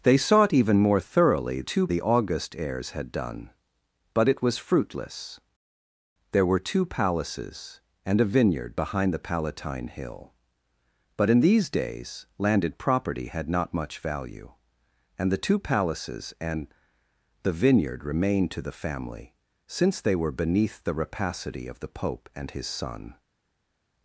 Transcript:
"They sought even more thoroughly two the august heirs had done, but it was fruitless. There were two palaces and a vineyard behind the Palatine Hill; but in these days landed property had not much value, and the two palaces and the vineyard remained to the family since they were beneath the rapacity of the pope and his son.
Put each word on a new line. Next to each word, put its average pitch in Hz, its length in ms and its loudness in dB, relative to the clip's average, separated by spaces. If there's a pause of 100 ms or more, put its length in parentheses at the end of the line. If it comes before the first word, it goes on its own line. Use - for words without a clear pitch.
"They 131 140 6
sought 208 360 4
even 107 260 6
more 101 200 6
thoroughly 69 640 2
two 92 260 -2
the 87 140 0
august 101 540 0
heirs 65 360 -6
had 67 200 -8
done, 58 380 -8 (640)
but 113 160 4
it 131 140 0
was 123 160 0
fruitless. - 800 -4 (920)
There 98 140 4
were 92 140 2
two 185 260 -2
palaces 85 960 -4 (240)
and 104 160 2
a 117 40 6
vineyard 95 500 2
behind 95 400 0
the 78 100 -8
Palatine 76 640 -6
Hill; 58 460 -12 (840)
but 101 140 4
in 120 80 8
these 190 320 6
days 60 560 -6 (100)
landed 98 400 2
property 78 500 -2
had 78 220 -6
not 87 240 0
much 78 240 -6
value, 60 560 -8 (640)
and 92 140 0
the 95 80 2
two 202 180 2
palaces 85 840 -4
and 80 280 -4 (760)
the 95 120 0
vineyard 80 500 2
remained 90 480 0
to 82 100 -8
the 67 120 -8
family 62 600 -8 (340)
since - 340 0
they 98 140 2
were 82 160 0
beneath 85 520 0
the 85 100 -2
rapacity 76 720 -6
of 64 120 -14
the 76 80 -8
pope - 480 -8
and 71 160 -8
his 69 160 -8
son. 55 480 -10 (880)